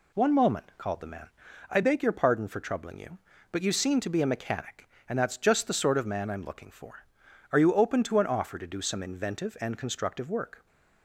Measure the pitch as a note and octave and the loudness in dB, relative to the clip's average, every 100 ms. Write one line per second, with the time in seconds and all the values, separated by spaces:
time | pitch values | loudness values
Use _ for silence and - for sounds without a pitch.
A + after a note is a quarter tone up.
0 | _ - C4+ C#4+ A#3 G2 - - G2+ F#2 | _ 0 4 6 4 2 -6 -8 -6 -6
1 | D#2+ D#2+ D#2 _ - - - G3 A3 D4 | -8 -14 -16 _ -20 -20 -2 0 2 2
2 | B3 - C3 A2+ G#2 G#2 - F#2+ E2+ - | 0 2 2 2 -2 -8 -8 -8 -8 -14
3 | - F3+ _ _ _ E3+ F#3+ F#3 C4+ C#4 | -16 -18 _ _ _ -2 0 0 2 0
4 | F3+ E3 C#3 B2+ - G2 - - _ _ | 2 0 2 0 -2 -6 -6 -20 _ _
5 | - B2+ B2+ - G#3 A3 - - D3 C3+ | -6 0 0 2 2 2 0 0 2 2
6 | A2 G2+ G#2 G2 F2 - G2+ - - - | 0 -4 -4 -6 -8 -12 -16 -18 -18 -18
7 | _ _ _ - _ C#3+ D#3+ F#3 A3 B3+ | _ _ _ -20 _ 4 6 6 4 4
8 | A3+ G#3+ G3+ B2 - - F2 G2 - G2+ | 2 2 2 0 -2 -8 -8 -6 -4 -4
9 | F#2 F#2 G2+ G2+ G3+ - A2+ A2+ B2+ - | -6 -4 -4 -4 -8 -6 -6 -4 -6 -4
10 | G2+ - C3+ A3 - - _ _ _ _ | -4 -4 -6 -6 -6 -14 _ _ _ _